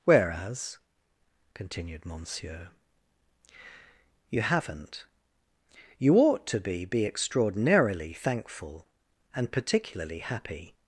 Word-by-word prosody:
"Whereas," 95 +10 +3 0.7
continued 85 -1 -11
Monsieur, 85 0 -10 1.6
"you - - 0
haven't. 75 -1 -2 0.9
You 140 +5 +7
ought 280 +4 +6
to 115 - -1
be 90 -2 -5
be 110 +3 0
extraordinarily 105 - +2
thankful 80 - -6 0.5
and 120 -2 -3
particularly 125 - -2
happy!" - - -9
95 Hz, 85 wpm, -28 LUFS, 80-125 Hz, 1.6 s, You